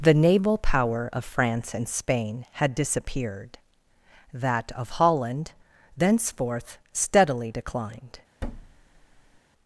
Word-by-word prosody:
The 160 0 +8
naval 195 +7 +5
power 120 - -1
of 125 -1 -6
France 115 -1 -1
and 115 0 -5
Spain 120 -1 -2
had 145 -4 -1
disappeared; 120 -6 -4 0.7
that 120 -2 -2
of 125 -2 -9
Holland 155 -3 +1 0.4
thenceforth 165 - 0 0.2
steadily 135 - +4
declined. 120 0 -9
125 Hz, 95 wpm, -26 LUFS, 115-150 Hz, 0.7 s, The